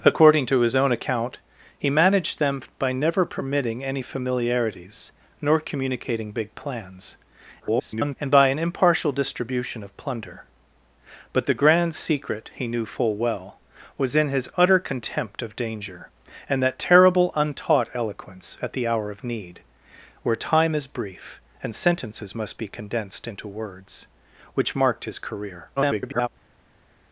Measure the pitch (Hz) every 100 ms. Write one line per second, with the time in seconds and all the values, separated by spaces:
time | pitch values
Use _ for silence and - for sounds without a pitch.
0 | 143 - 156 151 127 131 120 131 135 120
1 | - 123 120 - _ _ - _ 143 147
2 | 180 196 156 - 143 139 - _ 131 131
3 | 156 165 175 - 135 143 123 113 135 135
4 | 123 135 127 127 120 123 113 92 90 -
5 | - _ _ _ 147 156 151 143 131 127
6 | - 113 107 113 104 - 143 123 92 92
7 | - - _ _ - - - 117 - 110
8 | 143 139 139 139 135 139 170 - 180 160
9 | 151 135 135 - 113 127 120 117 101 -
10 | - 120 101 - - _ _ _ _ _
11 | - - - 131 135 120 147 170 170 156
12 | - 147 - 110 - - 120 120 110 -
13 | 117 104 117 104 92 - _ - - -
14 | 131 147 147 135 - - 175 185 - 131
15 | - - 113 - 113 - 117 110 104 90
16 | 85 _ - - - 135 131 - - 180
17 | 185 180 180 151 151 143 - 143 117 123
18 | 113 101 - 92 - - 123 131 117 113
19 | 104 101 123 117 90 87 _ _ _ -
20 | - _ - 113 - 160 165 156 143 -
21 | 101 92 - - _ _ 123 107 175 175
22 | 113 - 101 113 107 - 104 - 104 117
23 | 101 - - 101 107 101 107 92 95 -
24 | - _ _ - - - 127 139 131 117
25 | - - - 104 104 90 - - 143 107
26 | 120 131 123 _ _ _ _ _ _ _
27 | _